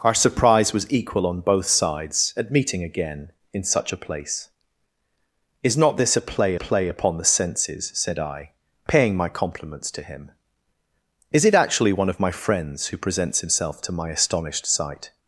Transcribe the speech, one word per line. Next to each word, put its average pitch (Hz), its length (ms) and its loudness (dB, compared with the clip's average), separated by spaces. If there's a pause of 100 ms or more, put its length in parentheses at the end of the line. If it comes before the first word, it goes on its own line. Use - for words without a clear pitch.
Our 113 120 6
surprise 113 580 6
was 104 180 -2
equal 107 360 0
on 87 140 -2
both 95 260 2
sides 78 680 0
at 113 160 -4
meeting 127 320 0
again 80 480 -6 (220)
in 98 100 -4
such - 300 -2
a 92 40 -6
place. - 520 -8 (1120)
Is 127 160 2
not 147 200 4
this 123 200 2
a 117 40 2
play 98 340 0
play 95 340 0
upon 85 300 -2
the 85 60 -8
senses? - 720 -2
said - 240 -4
I, 73 320 -8 (380)
paying 120 280 4
my 87 120 0
compliments 78 640 -6
to 73 100 -12
him. 71 300 -14 (1000)
Is 151 140 4
it 214 80 8
actually 120 400 4
one 92 160 2
of 85 100 -6
my 92 120 2
friends 78 560 -2
who 95 100 -8
presents 92 440 -2
himself 80 400 -4
to - 100 -8
my 82 180 -4
astonished 78 560 -2
sight - 480 -4 (140)